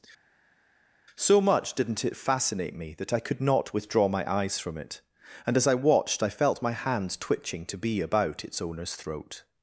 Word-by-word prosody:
So 200 Hz, +1 st, +7 dB
much 195 Hz, -1 st, +2 dB
didn't 115 Hz, -4 st, -2 dB
it -, -, -2 dB
fascinate 130 Hz, -8 st, 0 dB
me 80 Hz, -2 st, -11 dB
that 95 Hz, +4 st, -5 dB
I 115 Hz, -, +2 dB
could -, -, -5 dB
not 135 Hz, -4 st, +1 dB
withdraw 105 Hz, -1 st, +2 dB
my 95 Hz, 0 st, -2 dB
eyes 100 Hz, 0 st, 0 dB
from 85 Hz, -3 st, -7 dB
it, 75 Hz, -, -11 dB, 0.4 s
and 120 Hz, +2 st, 0 dB
as 130 Hz, +1 st, +5 dB
I 135 Hz, -, +6 dB
watched 140 Hz, -2 st, +3 dB
I 105 Hz, -, +2 dB
felt 135 Hz, +6 st, +1 dB
my 120 Hz, -1 st, 0 dB
hands 115 Hz, -5 st, -2 dB
twitching 85 Hz, -1 st, -4 dB
to 100 Hz, -, -7 dB
be 110 Hz, 0 st, -2 dB
about 105 Hz, 0 st, -1 dB
its -, -, -5 dB
owner's 85 Hz, +1 st, -5 dB
throat. 75 Hz, -1 st, -10 dB
105 Hz, 185 wpm, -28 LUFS, 95-130 Hz, 0.4 s, So